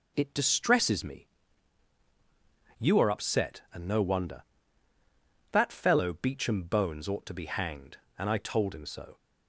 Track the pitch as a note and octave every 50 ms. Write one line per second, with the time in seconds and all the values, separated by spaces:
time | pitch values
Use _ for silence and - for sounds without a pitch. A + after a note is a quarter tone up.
0 | _ _ _ - C#3+ C#3 _ - C#3 - - - - - A#3+ A#3+ - - G#2+ E2+
1 | - D#2 C2+ C2 - _ _ _ _ _ _ _ _ _ _ _ _ _ _ _
2 | _ _ _ _ _ _ _ _ _ _ _ _ _ _ - _ A2 C#3+ G3+ G3
3 | B2 G#2 G#2 - - - - C3 E2+ - - - - _ - F2+ E2+ F#2 G#2 A2
4 | G2+ F2 F#2+ F#2 F#2 D#2+ C2+ B1+ - _ _ _ _ _ _ _ _ _ _ _
5 | _ _ _ _ _ _ _ _ _ _ - G3+ A#3 - - - - F#2 D#3+ -
6 | F2+ F2 E2+ - - C3 C#3 C#3 - - A2 G2 F2 E2+ - G#2+ G2+ E2+ D#2 D2+
7 | D2 G2+ G2 - _ - F2+ F2 E2 - - - F#2 E2 D2+ C#2+ C#2 C2 - -
8 | _ _ _ - F#2+ G#2 A2 G#2 _ - - A2+ G#2 G2 D#2+ D#2 D2+ - - D2
9 | D2 - - _ _ _ _ _ _